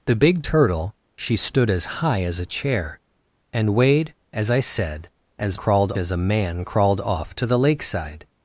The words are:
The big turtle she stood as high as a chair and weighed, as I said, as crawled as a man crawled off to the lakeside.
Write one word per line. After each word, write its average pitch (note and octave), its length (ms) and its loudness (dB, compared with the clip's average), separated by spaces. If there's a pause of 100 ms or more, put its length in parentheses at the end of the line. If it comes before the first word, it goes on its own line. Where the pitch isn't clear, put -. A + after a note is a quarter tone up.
The B2 100 2
big D#3 280 2
turtle G#2 540 0 (200)
she - 200 -2
stood A#2+ 340 2
as F2+ 300 -2
high B2+ 240 0
as F2 160 -2
a F#2 60 -4
chair G2+ 540 -4 (520)
and A2 240 0
weighed, C#3+ 380 2 (180)
as G#2+ 180 -2
I B2 120 2
said, D#2+ 480 -2 (280)
as G#2 220 -4
crawled G2+ 420 2
as F2+ 140 -2
a F2+ 60 0
man F2+ 460 0
crawled G2+ 380 2
off E2+ 340 -4
to B2 120 -4
the B2 120 2
lakeside. F2 680 -2 (160)